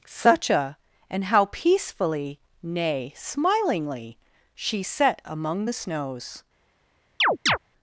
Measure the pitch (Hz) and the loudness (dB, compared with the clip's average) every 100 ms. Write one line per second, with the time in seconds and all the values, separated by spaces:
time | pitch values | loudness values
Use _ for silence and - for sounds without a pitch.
0 | - - - 339 - 170 139 147 _ _ | -20 4 4 4 2 0 0 -10 _ _
1 | _ 190 190 214 202 - 339 381 - - | _ -6 4 4 4 2 4 4 0 -2
2 | 175 156 143 143 _ _ 165 175 165 139 | -2 0 -4 -10 _ _ -6 -2 0 -2
3 | 127 - - 277 339 440 403 185 147 127 | -4 -10 -8 0 2 2 2 0 -2 -6
4 | 113 - _ _ _ - - 208 185 - | -10 -18 _ _ _ -10 -4 -4 -6 2
5 | 277 - - 156 156 185 214 233 - 156 | 2 2 -8 -6 -2 -2 -4 -6 -6 -4
6 | 139 127 - - _ _ _ _ _ _ | -4 -8 -12 -18 _ _ _ _ _ _
7 | _ _ - - - - _ _ | _ _ 0 2 -2 -4 _ _